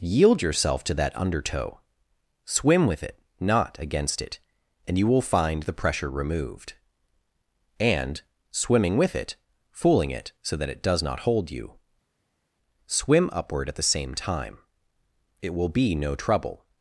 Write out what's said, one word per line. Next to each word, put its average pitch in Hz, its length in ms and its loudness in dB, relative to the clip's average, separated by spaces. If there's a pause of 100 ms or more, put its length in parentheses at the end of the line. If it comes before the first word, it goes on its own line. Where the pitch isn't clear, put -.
Yield 151 380 6
yourself 73 420 0
to - 120 -2
that 71 200 -2
undertow. 78 640 -4 (640)
Swim 160 440 4
with 87 160 -2
it, - 160 -12 (200)
not 104 380 0
against 73 420 -4
it, - 200 -10 (480)
and 87 100 0
you 98 80 4
will 127 160 4
find 80 420 0
the 82 100 -6
pressure 76 360 -2
removed. 69 640 -4 (1080)
And, 78 400 0 (280)
swimming 104 460 2
with 180 180 2
it, - 220 -8 (360)
fooling 113 380 2
it 62 220 -8 (100)
so - 140 -6
that 73 140 -4
it 65 120 -10
does 87 220 0
not 67 180 -6
hold 101 300 0
you, 58 220 -10 (1120)
swim - 460 2
upward 71 380 -4
at - 80 -10
the - 80 -4
same 67 320 -2
time. 67 420 -6 (800)
It 87 140 -6
will 87 140 0
be 82 260 2
no 73 220 -2
trouble - 520 -2 (140)